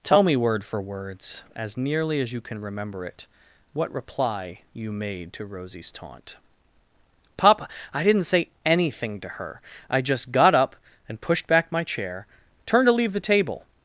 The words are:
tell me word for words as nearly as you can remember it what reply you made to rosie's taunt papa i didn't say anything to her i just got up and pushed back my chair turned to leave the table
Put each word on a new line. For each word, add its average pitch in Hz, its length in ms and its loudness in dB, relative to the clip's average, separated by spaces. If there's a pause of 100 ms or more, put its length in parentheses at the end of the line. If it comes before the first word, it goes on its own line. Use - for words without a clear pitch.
tell - 200 6
me 170 120 4
word 113 280 2
for 104 180 -6
words 98 600 -10 (120)
as 110 220 -8
nearly 151 440 -2
as 117 120 -2
you 120 80 -6
can 110 220 -10
remember 101 420 -8
it - 220 -12 (480)
what 151 180 -4
reply 107 680 -4 (140)
you 110 180 -8
made 101 420 -6
to 107 120 -10
rosie's 92 460 -12
taunt - 440 -18 (1000)
papa 208 320 4 (260)
i 147 100 -2
didn't 202 200 4
say 175 240 2 (160)
anything 151 560 0
to 92 80 -12
her - 340 -12 (280)
i 131 120 2
just 127 300 -2
got 156 220 6
up 135 220 2 (320)
and 117 120 -10
pushed - 260 0
back 165 260 2
my 170 120 -2
chair 95 420 -6 (400)
turned 247 220 6
to 240 40 6
leave 233 200 2
the 196 80 -2
table 190 460 0 (180)